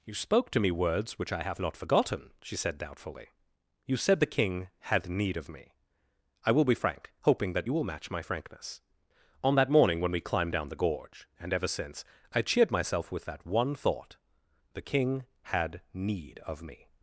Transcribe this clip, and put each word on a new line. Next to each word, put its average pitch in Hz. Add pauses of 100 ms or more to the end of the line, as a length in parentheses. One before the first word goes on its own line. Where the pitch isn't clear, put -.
"You 107
spoke -
to -
me 98
words 87
which -
I 85
have 92
not 87
forgotten," 131 (100)
she -
said 76
doubtfully. 71 (580)
"You 131
said 190
the 151
King 92 (100)
had 95
need 92
of 80
me. 71 (680)
I 117
will 143
be 123
frank, 80
hoping 104
that 90
you 123
will 160
match 82
my 85
frankness. - (640)
On 139
that 131
morning 107
when 87
we 87
climbed 85
down 76
the 80
gorge, 78 (100)
and 90
ever 90
since - (280)
I 113
cheered 233
myself 87
with 87
that 76
one 120
thought. - (580)
The -
King 131 (180)
had 82 (120)
need 92
of 80
me." - (140)